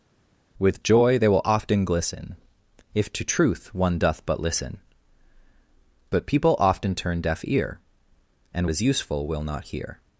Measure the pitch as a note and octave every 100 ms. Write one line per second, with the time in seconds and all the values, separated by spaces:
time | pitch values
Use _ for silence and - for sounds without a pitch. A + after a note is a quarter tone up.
0 | _ _ _ _ _ - F#2+ F#2 - A2+
1 | A#2+ B2+ G#2+ F#2+ - G#2+ - G#2 F#2 E2+
2 | - - - - _ _ _ _ _ G#2
3 | - - - - D3+ E2+ - F#2 F#2 E2+
4 | E2+ D#2+ - D#2 E2 - C2 - _ _
5 | _ _ _ - _ _ _ _ _ _
6 | _ F#2 - C#3+ E3 - F#2+ F#2 G2+ F#2
7 | F#2 E2+ E2 D#2 - C#3 A#1 - _ _
8 | _ _ _ _ _ E2+ F2 D2+ A#2 C3+
9 | - D2 D2 D2+ D2+ C#2+ - D2 - -
10 | _